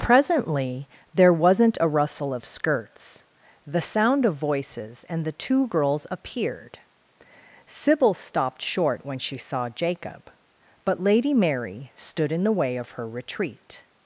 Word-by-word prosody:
Presently 155 - +3 0.2
there 180 -2 +8
wasn't 185 +7 +5
a 165 - +4
rustle 150 -2 -1
of 125 -2 -6
skirts, - - -4 0.4
the 170 +4 -1
sound 235 - +2
of 200 -8 +2
voices, 140 -5 -5
and 165 -1 -4
the 155 - -3
two 265 +9 0
girls 150 -7 0
appeared. - - -6 0.9
Sybil 285 -9 +3
stopped 130 -4 -3
short 170 -7 0
when 135 -2 -7
she 135 +1 -4
saw 125 0 -5
Jacob, 170 +9 -5 0.5
but 190 -2 0
Lady 225 +9 +3
Mary 130 - 0
stood 155 -2 -3
in 165 +3 -1
the 215 - +3
way 130 - 0
of 120 -1 -8
her 120 -2 -8
retreat. 120 +2 -8
155 Hz, 140 wpm, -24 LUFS, 130-205 Hz, 0.9 s, there